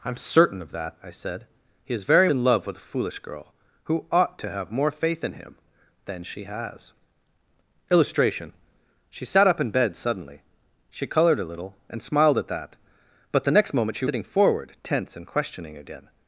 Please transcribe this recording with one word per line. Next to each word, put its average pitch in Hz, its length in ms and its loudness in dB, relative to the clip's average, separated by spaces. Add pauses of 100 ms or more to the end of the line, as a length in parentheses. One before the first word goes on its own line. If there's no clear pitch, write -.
"I'm 123 140 -6
certain 156 440 2
of 78 100 -12
that," 82 320 -8
I 90 80 -12
said. 92 340 -10 (380)
"He - 100 -8
is 101 120 -6
very 175 240 4
in 127 140 0
love 120 220 4
with 98 120 -8
a - 140 -20
foolish 107 280 -4
girl, - 340 -14 (300)
who 160 280 -2
ought 175 280 2
to 98 100 -6
have 92 220 -6
more 139 180 0
faith 160 340 -2
in 98 100 -6
him - 220 -18 (500)
than 90 180 -8
she 104 200 -12
has." 104 500 -10 (1000)
Illustration: 139 640 2 (580)
She - 120 -10
sat 196 220 4
up 185 140 2
in 123 100 0
bed 113 260 0
suddenly. 82 460 -6 (480)
She - 160 -6
colored 160 320 4
a 95 80 -2
little, 87 300 -10 (120)
and 117 140 -8
smiled 147 380 4
at - 80 -6
that, 80 280 -8 (540)
but - 140 0
the 143 80 2
next 202 200 4
moment 110 240 0
she 135 100 -4
sitting 117 200 -2
forward, 123 600 0
tense 120 320 -4
and 85 100 -12
questioning 82 520 -6
again. 71 320 -16 (180)